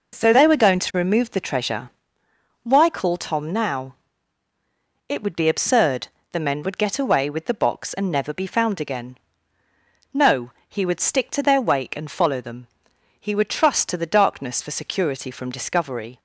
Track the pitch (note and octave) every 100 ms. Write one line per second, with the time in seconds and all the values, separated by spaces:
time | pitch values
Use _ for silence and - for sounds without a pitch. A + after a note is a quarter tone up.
0 | _ - A3+ A#3+ D#4 D4+ G#3 F#3 - F3+
1 | F3+ G#3+ B3 F#3+ - C3+ - A2 C3 _
2 | _ _ _ _ _ _ A#3 C4+ E4 -
3 | F3+ F3 - D3+ D3+ G3+ G#3 C3+ C3+ _
4 | _ _ _ _ _ _ _ _ _ _
5 | _ C#4+ G#3 E3 D#3+ D#3 - B3 D#3+ B2+
6 | - _ _ E3+ D3+ C#3+ E3 - G#3 -
7 | C4 D3 C#3+ D3+ - G#3 B2 - - -
8 | G3 D3+ C3+ D3+ F#3+ A#3 A3+ F#3+ D3 B2+
9 | A#2+ B2+ _ _ _ _ _ _ _ _
10 | _ C#4 C#4 C3+ B2 _ _ - F3+ F3
11 | - C#4 - - C#4+ C#4 G#3 C#3 B2+ -
12 | D#3 - E3 C3 A#2+ A#2+ A#2+ _ _ _
13 | _ _ - G#3 G#3 - D4+ - - E3+
14 | E3 G#3+ G3 - B2+ - - - - -
15 | E3+ C3+ C3 - B2+ B2+ - F3 D#3+ A#2+
16 | A2 B2